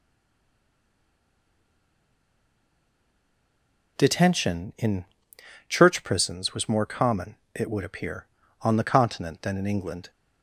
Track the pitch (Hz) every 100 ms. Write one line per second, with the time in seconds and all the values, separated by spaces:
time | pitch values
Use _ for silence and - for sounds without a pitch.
0 | _ _ _ _ _ _ _ _ _ _
1 | _ _ _ _ _ _ _ _ _ _
2 | _ _ _ _ _ _ _ _ _ _
3 | _ _ _ _ _ _ _ _ _ -
4 | 135 - 180 175 - 87 101 - 110 95
5 | 90 _ _ - - - _ - - -
6 | - 92 - 90 92 104 - 107 107 -
7 | 127 101 87 - _ - 113 107 92 -
8 | 85 85 - _ _ _ 113 110 - 139
9 | 117 - 85 78 104 98 98 101 90 87
10 | - _ _ _